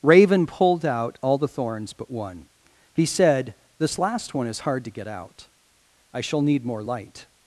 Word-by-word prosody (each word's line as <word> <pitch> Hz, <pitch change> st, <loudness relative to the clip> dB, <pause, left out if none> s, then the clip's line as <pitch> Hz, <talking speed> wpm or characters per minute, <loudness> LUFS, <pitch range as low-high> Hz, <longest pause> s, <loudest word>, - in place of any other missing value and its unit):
Raven 185 Hz, +3 st, +8 dB
pulled 180 Hz, -1 st, +2 dB
out 120 Hz, -5 st, -2 dB
all 135 Hz, +1 st, +2 dB
the 150 Hz, -, -1 dB
thorns 115 Hz, -6 st, -6 dB
but -, -, -14 dB
one. 100 Hz, -8 st, -10 dB, 0.5 s
He 165 Hz, +1 st, +3 dB
said, 140 Hz, -, +3 dB, 0.3 s
"This 155 Hz, +3 st, -1 dB
last 205 Hz, +2 st, -2 dB
one 130 Hz, -4 st, -2 dB
is 110 Hz, -, -6 dB
hard 130 Hz, -4 st, -3 dB
to -, -, -9 dB
get 110 Hz, -1 st, -12 dB
out. 105 Hz, -, -14 dB, 0.6 s
I -, -, -5 dB
shall 150 Hz, -2 st, -1 dB
need 145 Hz, -3 st, +2 dB
more 110 Hz, -3 st, -5 dB
light." 120 Hz, -2 st, -9 dB
135 Hz, 185 wpm, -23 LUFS, 115-160 Hz, 0.6 s, Raven